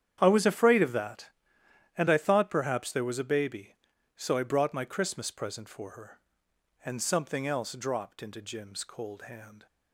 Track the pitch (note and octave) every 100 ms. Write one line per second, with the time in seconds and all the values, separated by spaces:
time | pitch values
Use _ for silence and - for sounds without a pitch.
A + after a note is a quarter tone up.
0 | _ _ F#3 G#3+ G3+ - A#3 A#3+ D3 A#2
1 | G#2 A2 - _ _ _ _ _ _ -
2 | E3+ D#3 - G3+ G3+ D#3+ C#3 A#2+ - C3+
3 | B2 B2 C3 D3 C#3 G#2+ G2 _ _ _
4 | _ _ - B2+ B2 C#3+ D3 C#3 B2+ -
5 | F#3+ - A2+ - G#2+ A2+ G#2+ - G2 A#2
6 | G#2+ - _ _ _ _ _ _ - B2
7 | - F3 D3 C#3 C#3 C#3+ A2 B2+ C3 B2
8 | G2 - A2 A2 G#2 A2+ G2+ G2 - -
9 | G#2+ G2+ - A#2 G#2+ G#2+ - _ _